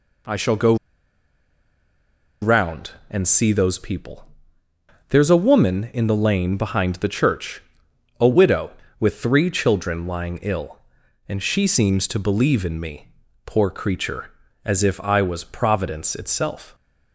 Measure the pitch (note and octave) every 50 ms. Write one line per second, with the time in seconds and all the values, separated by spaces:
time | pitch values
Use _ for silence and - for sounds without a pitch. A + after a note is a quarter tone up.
0 | _ _ _ _ _ G#2+ G#2+ G2+ - B2+ A2+ G#2 - A2+ A2+ A2+ _ _ _ _
1 | _ _ _ _ _ _ _ _ _ _ _ _ _ _ _ _ _ _ _ _
2 | _ _ _ _ _ _ _ _ G#2 G#2+ A#2 A2 F#2+ E2 D#2+ D2+ - - - -
3 | - - - G2+ F#2 - - - A#2+ G#2+ G#2 G2+ F#2+ F#2 F2+ - - - G2 E2+
4 | - - - - - - - - _ _ _ _ _ _ _ _ _ _ _ _
5 | _ _ - C#3+ D3+ D3 F3 F3 F#3 B3 C#4+ B3 C3+ F#2 F#2 F#2+ A2 A#2+ - B2
6 | A2+ G#2+ G#2+ G#2+ G#2+ A2 G#2 F#2 F2+ F2+ G2 F#2+ F#2 - - A2 F#2 F2+ F2+ -
7 | - G2 - - - G#2 E2 - - - - - _ _ _ _ _ _ _ _
8 | _ _ _ _ A#2 B2+ B2+ F3 F#3+ D3+ G2 D#2+ D#2+ - - - - - _ _
9 | A2 G#2 - - - A#2 B2+ C#3+ E3+ F3+ F3+ - - B2 G#2+ F#2 - F2+ E2 E2+
10 | E2+ F2 F2 F2 F2 F2 F2 E2 - G2+ F#2 E2 D2 - - _ _ _ _ _
11 | _ _ _ _ _ - G2+ G2 - - - G3 G3+ F#3 - - A2 G2 F#2+ F#2+
12 | - - - A2 F#2 G#2+ G2 G#2 B2 D#3 C#3+ G#2+ F2+ E2+ D#2+ D#2+ E2 D#2+ D2 -
13 | - - _ _ _ _ _ _ _ - - A2 G#2 F#2 - - - G#2 F#2 -
14 | - - C#2 B1 - - _ _ _ _ _ _ _ G#2+ G2+ F2 G#2 G2 F2+ -
15 | - G2+ G2+ G#2 G2+ F2+ E2+ E2 - - - - B2 A2 G#2+ G2 F#2+ F2+ D#2+ D2+
16 | D#2+ - - - - - - - D#3 - - - - - - _ _ _ _ _
17 | _ _